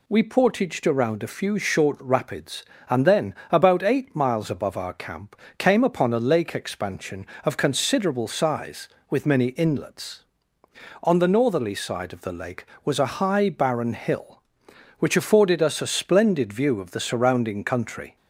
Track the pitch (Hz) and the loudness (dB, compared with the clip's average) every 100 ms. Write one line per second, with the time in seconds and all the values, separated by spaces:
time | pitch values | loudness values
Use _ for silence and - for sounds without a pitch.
0 | _ 214 214 - 254 - 180 - 175 135 | _ 0 4 4 2 2 -6 0 0 2
1 | 117 107 117 - 196 208 - - 147 - | 0 -2 -8 -4 -2 -2 0 2 2 0
2 | 135 127 - 85 80 - - - - 123 | 0 0 0 -12 -12 -16 -16 -20 -2 2
3 | 143 202 101 - - 165 185 180 190 269 | 4 4 0 -10 -2 4 4 4 2 -2
4 | - 156 131 113 98 98 101 95 90 - | -2 -2 0 0 -4 -4 -4 -4 -8 -8
5 | - 82 101 - - _ 185 208 254 - | -12 -12 -16 -20 -20 _ 2 4 0 0
6 | 127 117 120 165 165 - - - 101 95 | 0 0 2 0 0 -8 -10 -8 -8 -8
7 | - 98 98 - - - 147 131 - 269 | -12 -12 -14 -6 -6 -2 -2 0 0 0
8 | 190 123 110 - 156 143 69 - - _ | 0 -2 -6 -2 -2 -2 -8 -16 -18 _
9 | _ 139 147 135 123 147 165 135 76 - | _ -2 2 2 2 0 0 0 -6 -16
10 | - - _ _ _ _ _ - - - | -18 -18 _ _ _ _ _ -20 -20 -6
11 | - 175 180 208 254 170 110 98 - 92 | 0 2 4 4 2 0 -2 -6 -6 -6
12 | 90 87 95 87 85 92 - - - 135 | -8 -8 -10 -8 -12 -14 -20 -8 -4 0
13 | 127 - 190 202 202 151 131 120 117 107 | -2 0 0 2 0 0 0 0 -2 -4
14 | - 143 - - _ _ _ - - _ | -4 -4 -6 -20 _ _ _ -20 -20 _
15 | 160 180 - 214 196 170 156 - 127 - | 0 0 4 4 6 4 0 0 -4 -6
16 | - 185 220 165 104 104 143 107 87 113 | 2 4 4 2 -2 0 0 0 -4 -8
17 | - 120 123 127 113 101 - 123 110 - | -4 2 4 4 0 -4 -2 -2 -4 -10
18 | 76 _ | -14 _